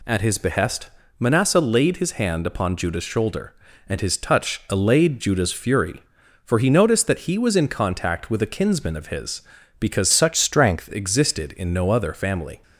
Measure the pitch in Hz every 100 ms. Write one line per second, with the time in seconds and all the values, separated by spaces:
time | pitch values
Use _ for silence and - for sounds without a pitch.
0 | - 110 110 101 90 - 110 - - -
1 | _ _ 120 160 196 185 139 117 156 180
2 | 123 - 101 82 87 - 90 90 85 85
3 | - 117 110 71 - _ - - - 95
4 | 95 - - 151 - - - 98 101 139
5 | 170 127 101 92 90 - 120 131 85 -
6 | _ _ _ _ - 113 131 151 226 226
7 | - 131 - 196 240 196 147 - 101 90
8 | 90 85 - 110 107 - 202 180 - 78
9 | - 78 57 - - - _ _ 110 -
10 | 92 - 160 - - 151 123 82 - 107
11 | 95 117 151 - 73 - 90 90 90 117
12 | 80 - 95 95 73 - _